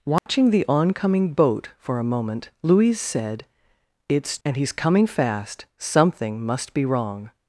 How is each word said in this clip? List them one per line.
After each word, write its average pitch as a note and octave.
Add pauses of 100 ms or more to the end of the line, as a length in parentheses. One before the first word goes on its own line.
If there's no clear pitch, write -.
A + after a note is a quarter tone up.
Watching F3
the G#3
oncoming F#3
boat C3
for B2
a A#2
moment, A#2 (140)
Louise G#3+
said: - (640)
"It's C#3+
And C3+
he's C#3
coming F#3+
fast. A2 (100)
Something A2+
must A#2
be C#3
wrong." A2 (180)